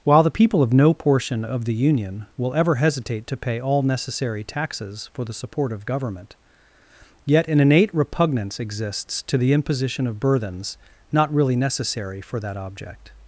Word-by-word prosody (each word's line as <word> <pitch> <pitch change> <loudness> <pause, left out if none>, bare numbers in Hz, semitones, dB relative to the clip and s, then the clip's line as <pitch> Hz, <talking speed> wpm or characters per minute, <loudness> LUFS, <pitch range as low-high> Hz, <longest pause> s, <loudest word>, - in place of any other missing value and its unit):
While 150 +2 +7
the 165 - +2
people 220 -8 +4
of 125 -1 0
no 145 +5 +7
portion 135 -7 0
of 115 0 -5
the 115 -1 -2
Union 110 -6 0
will 125 +1 -3
ever 165 0 +3
hesitate 125 -6 -1
to 135 - -5
pay 115 -2 -4
all 135 +2 0
necessary 130 -4 -2
taxes 110 -6 -7
for 125 -3 -6
the 115 - -9
support 125 +2 -5
of 105 -1 -11
Government, 125 -8 -6 0.9
yet 160 +3 +3
an 150 -2 +4
innate 160 +8 +6
repugnance 145 -9 -1
exists 105 -2 -5
to 135 - -1
the 125 +1 +2
imposition 135 -3 0
of 110 -3 -7
burthens 105 -8 -2 0.3
not 155 0 +2
really 145 -4 +3
necessary 120 -7 -2
for 120 +6 -7
that 100 -2 -8
object. 95 0 -13
130 Hz, 170 wpm, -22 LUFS, 110-145 Hz, 0.9 s, While